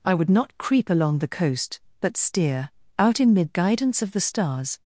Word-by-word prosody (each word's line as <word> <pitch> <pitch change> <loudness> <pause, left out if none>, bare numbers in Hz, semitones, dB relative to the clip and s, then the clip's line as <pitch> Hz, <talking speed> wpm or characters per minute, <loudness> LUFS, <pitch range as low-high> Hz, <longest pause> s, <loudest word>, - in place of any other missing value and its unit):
I 185 - +2
would 170 +1 +1
not 230 +8 +2
creep 255 -6 0
along 155 -4 +2
the 155 - -3
coast 140 -9 -3 0.2
but - - -2
steer 145 -6 -1 0.3
Out 225 +6 +3
in 240 -4 +6
mid 175 -6 +1
guidance 225 - 0
of 205 -2 -5
the 200 - -1
stars. 135 -11 -2
185 Hz, 195 wpm, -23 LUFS, 150-220 Hz, 0.3 s, in